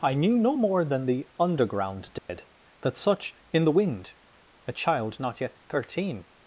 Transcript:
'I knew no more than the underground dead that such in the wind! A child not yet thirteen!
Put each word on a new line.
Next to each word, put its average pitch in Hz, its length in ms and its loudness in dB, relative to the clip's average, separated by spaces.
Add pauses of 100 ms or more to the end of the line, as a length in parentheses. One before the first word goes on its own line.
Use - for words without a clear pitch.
'I 135 120 2
knew 190 220 4
no 240 200 4
more 190 300 2
than 135 180 -2
the 127 240 0 (100)
underground 101 760 0
dead - 300 -10 (360)
that 131 160 -2
such - 380 0 (180)
in 165 140 4
the 151 60 6
wind! 147 420 0 (520)
A 120 60 -6
child 117 480 -2
not 127 220 -6
yet - 280 -6
thirteen! 143 580 -4 (200)